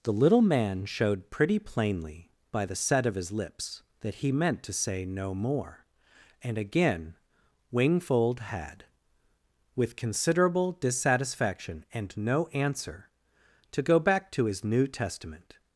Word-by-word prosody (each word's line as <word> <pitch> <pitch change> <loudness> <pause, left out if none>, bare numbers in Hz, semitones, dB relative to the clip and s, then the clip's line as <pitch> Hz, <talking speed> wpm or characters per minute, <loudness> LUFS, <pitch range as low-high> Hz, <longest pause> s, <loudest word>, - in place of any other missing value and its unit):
The 115 -3 0
little 225 - +7
man 110 - +3
showed 100 -2 -1
pretty 205 +8 +2
plainly 85 - -4 0.2
by 105 -3 -1
the 95 -1 -7
set 130 +4 +3
of 115 -5 0
his 95 0 -5
lips 105 -7 -6 0.2
that 105 -3 -6
he 135 +5 -1
meant 165 +6 +1
to 100 - -9
say 95 0 -1
no 95 +1 -6
more, 120 +7 -4 0.6
and 120 -3 -5
again 100 - 0 0.6
Wingfold 125 -3 +3
had, 115 - -10 0.9
with 120 -2 -1
considerable 180 - +2
dissatisfaction 130 - 0
and 105 -5 -7
no 130 +10 0
answer, 140 -3 -4 0.6
to 145 - -1
go 165 +3 +6
back 195 +3 +2
to 130 - +1
his 100 -1 -3
New 120 +5 +2
Testament. 90 - -8
120 Hz, 135 wpm, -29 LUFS, 100-145 Hz, 0.9 s, little